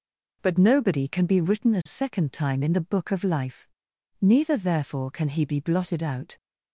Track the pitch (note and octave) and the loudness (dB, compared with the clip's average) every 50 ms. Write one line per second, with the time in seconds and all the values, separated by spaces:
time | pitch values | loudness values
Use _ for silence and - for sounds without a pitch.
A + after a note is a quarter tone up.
0 | _ _ _ _ _ _ _ _ - F#3 E3+ F#3 F3+ G#3+ C4 C#4+ A3+ G#3 D#3 C#3+ | _ _ _ _ _ _ _ _ -2 0 2 4 4 6 4 4 2 0 0 0
1 | C3+ C3+ - F3+ F3+ E3 F#3+ F#3 E3 E3+ G#3+ - - A#3+ A3 F#3 - - - - | -4 -2 0 -2 0 2 2 2 2 0 -2 2 2 0 0 0 -2 -4 -4 -4
2 | C4+ B3+ - G3+ D#3+ C#3 - - D3+ C#3 C3+ C3+ C#3 D3+ E3+ E3 D#3+ _ G#3 F#3+ | -4 -2 -2 -2 -2 -2 -2 -2 -2 0 0 0 0 0 0 -2 -2 _ -4 -4
3 | - - G3 F3 G3+ F#3+ E3+ C#3+ C3 C3 - - _ _ _ _ _ _ _ _ | -2 -2 -4 -2 0 -2 -2 -2 -4 -6 -10 -16 _ _ _ _ _ _ _ _
4 | _ _ _ _ G3 F#3+ A3+ C4+ D#4 - D#4 A3 F3+ F3+ E3+ D#3 C#3+ - - C3+ | _ _ _ _ 4 4 4 4 4 2 -2 0 0 0 0 0 -2 -4 -4 -6
5 | C3 C3 - - D#3+ C#3+ C#3 D#3+ D3+ - D3 C#3+ - - E3 F3+ F3+ - F3 D#3 | -6 -6 -4 -4 -4 -2 0 -2 -2 0 -2 -4 -2 0 -2 0 0 -2 -4 -4
6 | E3 D3+ C3 B2 D#3 - - _ _ _ _ _ _ _ | -4 -4 -4 -6 -8 -12 -16 _ _ _ _ _ _ _